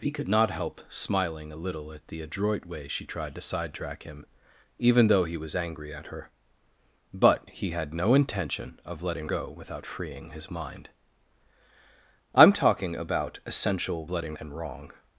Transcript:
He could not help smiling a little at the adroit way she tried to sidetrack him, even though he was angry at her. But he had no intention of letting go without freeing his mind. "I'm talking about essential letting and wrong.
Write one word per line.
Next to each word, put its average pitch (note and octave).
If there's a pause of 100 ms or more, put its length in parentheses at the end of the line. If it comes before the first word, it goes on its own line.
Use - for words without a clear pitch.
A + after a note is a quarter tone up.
He C#3+
could -
not G#2+
help E2+
smiling E2
a D#2
little D#2
at D2+
the D#2+
adroit G2
way D#2+
she -
tried D2+
to -
sidetrack D#2
him, D2 (540)
even A#2+
though G2
he E2
was D#2
angry D2+
at C#2+
her. - (840)
But G2
he F#2
had D#2+
no F#2
intention G#2+
of E2
letting D#2+
go D2+
without D2+
freeing D#2+
his D2+
mind. D#2 (1400)
"I'm E3+
talking G2
about D#2+
essential F#2
letting D#2+
and E2
wrong. C#2+ (260)